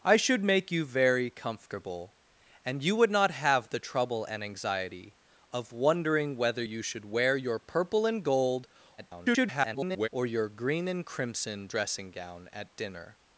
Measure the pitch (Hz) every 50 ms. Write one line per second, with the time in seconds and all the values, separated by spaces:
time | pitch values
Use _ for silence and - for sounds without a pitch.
0 | _ 185 214 220 - - 254 220 196 196 196 190 190 - 170 165 156 131 120 131
1 | 131 127 127 127 123 120 - - - 117 113 104 - _ - 101 98 95 90 87
2 | 87 101 _ _ _ _ _ _ _ _ - - _ 127 131 143 135 170 208 220
3 | 233 214 208 202 196 190 151 135 147 147 139 131 110 - - 117 - - - 135
4 | 127 123 120 110 110 - 107 107 104 104 101 - - 107 98 95 92 90 92 90
5 | 95 98 _ _ _ _ _ _ _ _ - 123 117 - 120 117 127 147 165 175
6 | 165 156 156 151 147 147 139 117 120 117 117 120 117 113 110 113 104 - - 113
7 | 104 104 107 117 123 131 135 135 131 123 113 110 _ - - 165 180 180 - 214
8 | 220 226 226 220 165 147 135 131 131 127 127 127 127 _ _ - - - - -
9 | - _ 90 87 87 - 240 254 254 202 127 143 131 113 110 - - 185 185 98
10 | 107 113 - 127 127 120 113 113 107 104 107 107 120 131 151 170 175 185 180 180
11 | 170 - - - 131 120 110 - - 117 104 101 98 95 - 110 104 - - -
12 | 98 92 90 95 87 90 87 87 90 - - 104 104 - _ - 110 101 92 87
13 | 85 104 104 _ _ _ _